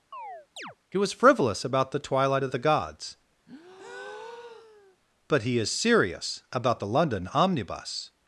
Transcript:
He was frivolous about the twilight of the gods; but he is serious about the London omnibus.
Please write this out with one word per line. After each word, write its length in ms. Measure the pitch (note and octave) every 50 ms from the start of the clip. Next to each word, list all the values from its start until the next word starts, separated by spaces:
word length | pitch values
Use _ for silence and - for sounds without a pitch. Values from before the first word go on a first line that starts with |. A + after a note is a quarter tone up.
| _ _ C6 B5 A5+ G#5 F5+ D#5+ D5 _ _ E5 F#5 - - _ _ _
He 80 | - F#3
was 140 | G3+ F#3+
frivolous 520 | - - A3+ C4 C#4+ A3+ D#3 A2+ F#2+ - -
about 280 | D3 C3+ C3 C3+ -
the 60 | - C#3+
twilight 460 | - - C#3 C3 C3+ C#3 C3+ C3+
of 100 | C3+ C3
the 60 | C3+
gods; 580 | C3 A#2+ D#3 D#3 C3+ F2 D#2 D2+ _ - - - _ _ _ _ _ _ _ B3 D4+ E4+ F#4 F#4+ F#4+ G4 A#4 B4 B4 B4 G#4 G#4 G#4+ A4+ A#4 A#4 A#4+ A#4+ A#4 A4+ A4 A4+ A4 G#4+ G#4 G4+ G4 _ _ _ _ _ _ _
but 140 | _ D#3 C3+
he 160 | G#2 C3 B2
is 140 | A#2 G#2+ -
serious 720 | - - - A3+ A#3+ G3+ B2 F2+ D2+ - - - - - _ _ -
about 260 | B2+ A#2 B2+ A2+ -
the 80 | G#2+
London 400 | G2+ A2 C#3+ F3 D3+ A2 F#2+ F2 F2+ -
omnibus. 760 | C#3 F3 G3 F#3 C3 F#2+ - D#2 - - - - - - - _ _ _